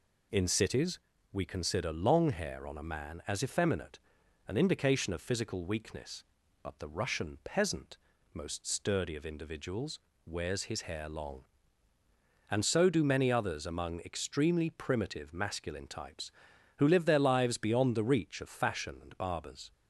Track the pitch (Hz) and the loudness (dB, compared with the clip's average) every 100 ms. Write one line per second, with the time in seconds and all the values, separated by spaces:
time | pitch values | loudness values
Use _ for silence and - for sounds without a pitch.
0 | _ _ _ 104 90 - 95 123 175 - | _ _ _ 0 2 2 2 2 0 -4
1 | _ _ _ 98 87 95 82 98 82 80 | _ _ _ -4 -4 -2 0 0 -2 0
2 | 101 165 165 85 76 67 71 73 78 78 | 4 4 4 0 -6 -8 -8 -8 -6 -6
3 | 73 85 - 101 - - 170 90 62 - | -8 -10 -4 -4 -2 0 2 0 -4 -20
4 | _ _ _ _ - 98 190 139 135 135 | _ _ _ _ -4 2 2 4 2 2
5 | - 85 - 117 113 92 85 110 - 73 | 0 -4 -2 -4 -2 -4 -2 -4 -4 -14
6 | - - _ _ _ _ 71 - 78 78 | -12 -16 _ _ _ _ -16 -12 -8 -4
7 | 123 - 82 69 - - 202 78 - - | -4 -2 -6 -8 -4 0 0 -2 -8 -20
8 | _ _ _ - 73 - - - - 98 | _ _ _ -12 -10 -8 -6 -4 0 0
9 | 82 76 78 76 78 78 - 101 151 - | 0 -6 -8 -10 -10 -8 -6 -6 -6 -10
10 | _ _ - 85 87 98 - 110 - 80 | _ _ -8 -4 -2 -2 -4 -6 -6 -8
11 | 78 78 73 67 - _ _ _ _ _ | -8 -8 -8 -10 -18 _ _ _ _ _
12 | _ _ _ _ _ 104 - 165 185 160 | _ _ _ _ _ 0 2 6 6 6
13 | 143 135 127 120 101 76 82 85 85 85 | 4 6 4 4 2 -4 -4 -2 -2 -4
14 | - - - - 160 170 165 - - 127 | -8 -8 -4 2 4 4 0 -4 0 0
15 | 98 - 73 85 101 - - 73 71 - | 0 -6 -8 -4 -4 -4 -6 -8 -10 -12
16 | 71 - - - - - _ - 143 180 | -12 -12 -16 -16 -20 -20 _ 2 6 6
17 | 165 147 139 127 123 117 107 120 131 110 | 6 6 6 4 4 0 2 4 4 2
18 | 107 139 - - - - 120 - - 65 | 2 2 0 -10 -12 -2 -2 -2 -8 -10
19 | 71 - 92 82 71 62 - _ | -16 -6 -4 -4 -6 -14 -18 _